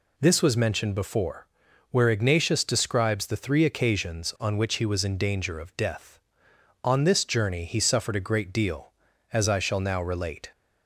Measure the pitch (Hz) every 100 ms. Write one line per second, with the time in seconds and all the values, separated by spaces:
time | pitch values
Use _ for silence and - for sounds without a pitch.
0 | _ _ 147 180 160 120 113 104 107 101
1 | 95 117 85 - - _ _ _ _ 127
2 | 117 107 123 165 - 165 - 120 - 123
3 | 113 104 - 107 - 147 160 - 123 101
4 | 90 82 82 - 110 104 110 - 110 101
5 | 98 95 101 98 92 80 82 - 104 80
6 | - - _ _ _ _ _ _ 123 131
7 | 151 196 - 123 104 90 85 110 - 120
8 | - 101 92 110 95 113 101 73 - _
9 | _ _ _ 117 104 98 - 98 95 92
10 | 87 90 87 76 - _ _ _